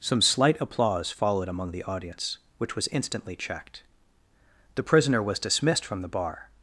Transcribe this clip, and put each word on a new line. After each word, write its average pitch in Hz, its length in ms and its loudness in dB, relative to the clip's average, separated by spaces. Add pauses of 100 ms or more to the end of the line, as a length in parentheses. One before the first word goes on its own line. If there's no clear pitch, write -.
Some 127 160 2
slight 143 400 4
applause 107 520 0
followed 101 360 0
among 90 260 -6
the 90 120 -8
audience, 90 540 -8 (200)
which - 160 -4
was 104 140 -4
instantly 110 480 -4
checked. - 480 -10 (920)
The 131 60 0
prisoner 135 400 6
was 101 180 -2
dismissed 139 440 0
from 98 180 -6
the 90 60 -6
Bar. 87 440 -4 (120)